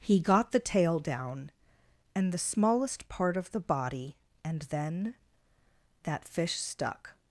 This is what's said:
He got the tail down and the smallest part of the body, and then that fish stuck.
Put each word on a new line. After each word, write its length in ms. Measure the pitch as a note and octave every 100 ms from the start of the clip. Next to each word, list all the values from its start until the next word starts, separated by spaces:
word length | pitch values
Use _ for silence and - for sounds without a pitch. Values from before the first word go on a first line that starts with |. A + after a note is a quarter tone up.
He 180 | - G3
got 320 | E3+ G3 A#3+
the 80 | B3+
tail 400 | - G3+ E3+ E3
down 520 | D3+ B2+ B2+ C3+ C#3 _ _ _ _ _ _
and 160 | G3 F#3
the 60 | F3
smallest 680 | - - G#3+ A#3+ C4 - -
part 300 | - F3+ F3+
of 140 | F3+
the 80 | D#3
body, 580 | E3 C#3+ B2+ C3+ C3+ - _ _
and 200 | E3 D#3+
then 500 | C#3+ D3+ D3+ E3+ G#3+ - _ _ _ _ _ _ _ _
that 240 | - D3 -
fish 280 | - E3+
stuck. 560 | - - - A#2 - - _ _